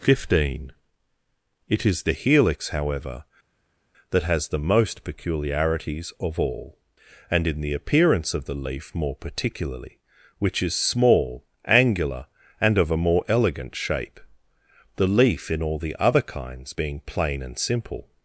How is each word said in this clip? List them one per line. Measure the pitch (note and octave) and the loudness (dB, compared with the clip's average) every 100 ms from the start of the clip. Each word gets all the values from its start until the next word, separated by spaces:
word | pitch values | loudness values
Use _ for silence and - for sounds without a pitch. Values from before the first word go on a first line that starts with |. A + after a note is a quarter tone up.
Fifteen | - G3+ - E2+ C#2+ C2 C#2 _ _ _ _ _ _ _ _ _ _ | 4 2 4 2 2 -4 -12 _ _ _ _ _ _ _ _ _ _
It | A2 | 0
is | G#2+ F2 | 2 0
the | - | -2
helix, | D2+ B2+ D3 G2+ C#2+ - | -2 4 4 4 0 -4
however, | D#2 D2 C#2+ C#2+ B1 - _ _ _ _ _ _ _ _ | -4 -4 -4 -8 -12 -16 _ _ _ _ _ _ _ _
that | F#2 | 0
has | E2 E2 - | 2 0 0
the | D2+ | -2
most | D#2 G#2+ A2 - | 2 4 2 -4
peculiarities | - - E2+ D#2+ D2 C#2+ D#2+ D#2+ - D2+ E2+ - | -10 -6 -4 -2 -2 0 2 0 -4 -8 -10 -6
of | E2+ E2 | -4 0
all, | C#2+ A#1+ A#1+ _ _ _ _ - _ | -2 -2 -12 _ _ _ _ -20 _
and | E2+ | 0
in | E2 D2 | 0 -2
the | D2+ | -2
appearance | D2 - D3 E3+ F#2+ D2+ | -4 0 2 4 2 0
of | D#2 | -6
the | C2+ | -4
leaf | C#2+ C2+ C2+ - | -6 -6 -8 -8
more | E2+ D2 C2+ | -4 -4 -4
particularly, | - - A#2+ - C#2+ B1+ - _ _ _ - _ | -10 -6 -6 -4 -6 -6 -12 _ _ _ -20 _
which | G2+ - | -2 0
is | F2+ - | -2 -2
small, | - A#2+ B2 F#2+ C2 B1 _ _ - | -2 4 6 6 2 -8 _ _ 2
angular, | A2 B2+ F#2 D2 B1+ - _ _ _ | 4 4 2 -2 -4 -12 _ _ _
and | A2 G2+ | 2 4
of | E2 | 4
a | E2 | 2
more | E2+ E2+ - | 4 2 2
elegant | A2+ G#2+ C#2+ C2 | 2 2 -2 -10
shape, | - - C#2+ A#1+ - - - _ _ _ _ _ - | -8 -4 -4 -4 -14 -20 -20 _ _ _ _ _ -2
the | F#2+ | 2
leaf | G#2 B2+ D#2 - | 6 4 2 -4
in | D#2+ | -4
all | D#2 D#2 | -2 -4
the | D#2+ - | -6 0
other | A2 C#3 | 2 2
kinds | - - B1+ B1+ C2+ | -2 -10 -10 -12 -12
being | - D2+ C#2+ | -6 -4 -6
plain | - - D#2 C#2 | -8 -2 -2 -2
and | B1 A1+ | -8 -8
simple. | - A#2+ - B1 - _ | -4 -4 -4 -12 -12 _